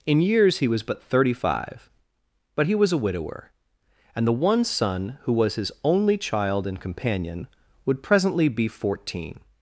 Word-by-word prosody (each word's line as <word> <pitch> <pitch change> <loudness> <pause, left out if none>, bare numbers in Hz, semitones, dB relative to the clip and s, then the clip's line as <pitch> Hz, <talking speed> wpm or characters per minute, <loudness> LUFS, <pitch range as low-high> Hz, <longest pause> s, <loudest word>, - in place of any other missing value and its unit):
In 150 0 +4
years 195 -1 +5
he 135 - +1
was 115 -2 -1
but 115 - -6
thirty 130 -1 +3
five; 125 - -4 0.7
but 150 0 +2
he 205 +6 +1
was 205 -3 +3
a - - +3
widower, 95 - -5 0.6
and 115 0 0
the 115 - +4
one 200 - +3
son 110 - -2
who 120 - 0
was 110 -2 +2
his 105 -5 -3
only 200 +7 +3
child 100 - -2
and 95 -1 -6
companion 90 -3 -5 0.4
would 135 0 -1
presently 190 -6 +3
be 115 -4 -1
fourteen. 100 -6 -6
120 Hz, 170 wpm, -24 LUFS, -, 0.7 s, years